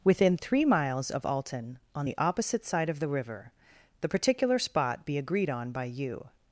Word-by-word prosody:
Within 190 -1 +6
three 260 - +2
miles 135 - +3
of 140 - -4
Alton, 130 -3 -4 0.2
on 145 -1 -4
the 130 - -2
opposite 225 +5 +1
side 165 -5 0
of 160 -3 -3
the 160 - -1
river, 115 -8 -5 0.5
the - - -1
particular 255 +5 +3
spot 145 - 0
be 145 -1 -3
agreed 180 +5 0
on 120 -2 -5
by 130 0 -5
you. 125 0 -7
145 Hz, 185 wpm, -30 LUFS, 130-190 Hz, 0.5 s, Within